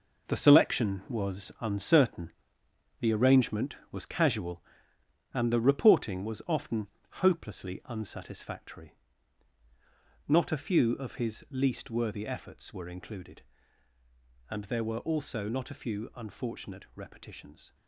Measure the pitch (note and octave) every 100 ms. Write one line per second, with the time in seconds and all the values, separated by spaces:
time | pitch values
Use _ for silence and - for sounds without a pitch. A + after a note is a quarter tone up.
0 | _ _ - A#2 - D3 - - A2 G2
1 | - A#2+ G2 F#2+ - - A2+ G2+ - D#3+
2 | B2 - E2+ _ _ _ _ _ _ _
3 | A#2 G#2+ B2+ C3+ - G#2 C#3 - - G2
4 | - - D#3+ A2 F2 F2 _ _ _ _
5 | _ _ _ B2+ A#2+ A#2+ A#2 C#3 A3 F3
6 | - F#2 G#2 A2 - D#3 - A2 G2+ _
7 | _ - F#3 F3+ - - F#2+ F#2+ - A2+
8 | G#2+ G2+ - G2+ - F#2 - - D#2+ _
9 | _ _ _ _ _ _ _ _ _ _
10 | _ _ - D#3+ - D3 - F3 A#2 A#2+
11 | C3 - A#2 G2+ - C3 C3+ A#2+ - A2+
12 | A2+ G2+ G#2+ B2+ - - - G2 F2 F2+
13 | - G2+ E2+ - - _ _ _ _ _
14 | _ _ _ _ - G#2 G2+ A#2 A2 A2
15 | - D#3 - A#2 G#2 C3 B2+ - A#2+ G#2
16 | A2+ - A2 - A#2+ - - F#2+ - -
17 | G2 - - - C#2+ D#2 - _